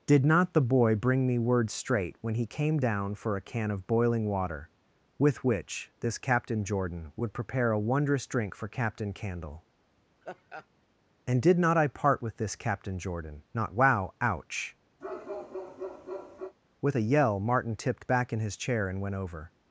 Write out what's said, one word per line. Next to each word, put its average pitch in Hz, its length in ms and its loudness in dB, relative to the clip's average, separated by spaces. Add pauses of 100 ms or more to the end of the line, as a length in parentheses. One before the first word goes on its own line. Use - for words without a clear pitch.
"Did 139 180 6
not 165 280 4
the 156 80 4
boy 120 340 4
bring 127 320 2
me 123 100 2
word 120 320 2
straight 95 520 -2
when 113 140 -4
he 117 120 0
came 151 320 0
down 104 380 0
for 104 220 -2
a 95 40 -4
can 107 300 -4
of 95 160 -4
boiling 117 420 2
water 85 420 -4 (480)
with 139 240 2
which - 580 -2
this 117 180 -4
Captain 117 480 0
Jordan 87 500 -4
would 110 160 -4
prepare 120 400 -2
a 107 80 2
wondrous 135 460 0
drink 107 280 -2
for - 140 -8
Captain 107 460 -4
Candle?" 82 500 -8 (1600)
"And 127 140 2
did 170 160 6
not 165 180 4
I 156 120 4
part 135 340 0
with 117 160 -6
this 107 180 -2
Captain 98 420 -4
Jordan 80 460 -8 (100)
not 110 200 -4
Wow 113 480 2
ouch!" - 560 -4 (2000)
With 139 140 -2
a 117 60 0
yell 117 360 2
Martin 117 380 0
tipped - 320 -4
back 123 260 0
in 110 60 -2
his 107 160 -4
chair 110 320 -2
and 95 140 -4
went 98 120 -4
over. 85 380 -8 (180)